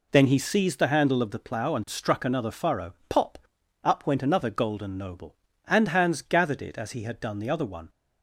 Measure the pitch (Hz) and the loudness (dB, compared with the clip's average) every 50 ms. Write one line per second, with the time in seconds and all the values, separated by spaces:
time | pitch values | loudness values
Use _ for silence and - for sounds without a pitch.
0 | _ _ - 143 135 123 139 127 - - - 208 190 180 143 - 170 127 143 156 | _ _ 6 6 6 6 4 2 0 0 0 2 2 2 2 0 0 2 4 4
1 | 147 139 135 123 120 104 131 117 _ - 127 113 117 156 160 120 104 - - - | 4 4 2 0 0 -2 -4 -12 _ -6 -6 -4 -2 -2 -2 -4 -4 -6 -8 -6
2 | - - 151 - - - 127 131 113 110 - - - 170 135 98 87 85 - _ | 0 0 0 0 0 -2 -2 -2 -4 -6 -6 -2 -2 -2 -2 -2 -6 -10 -14 _
3 | _ _ - 294 - - _ - _ _ _ _ _ _ _ _ - 160 190 - | _ _ 0 0 0 0 _ -20 _ _ _ _ _ _ _ _ 0 0 0 0
4 | - 156 143 131 139 135 175 190 135 117 98 - 120 110 107 104 107 98 95 95 | 0 -2 0 0 2 0 0 0 0 -2 -2 -2 -2 -2 -2 -6 -8 -8 -6 -6
5 | 98 92 90 - 82 76 _ _ _ _ _ _ _ - 180 214 220 175 151 185 | -8 -8 -10 -12 -16 -18 _ _ _ _ _ _ _ 2 2 2 2 4 4 2
6 | 175 175 165 135 - _ - 170 180 151 131 - 98 92 - - 110 - - 120 | 2 2 0 -2 -2 _ 2 2 2 2 -2 -6 -6 -10 -10 -10 -10 -8 -8 -8
7 | 104 113 113 - - 113 104 101 107 120 156 156 147 101 90 82 80 82 _ _ | -8 -8 -8 -6 -8 -6 -6 -4 -2 -2 -2 -2 -2 -6 -6 -12 -14 -16 _ _
8 | _ _ _ _ | _ _ _ _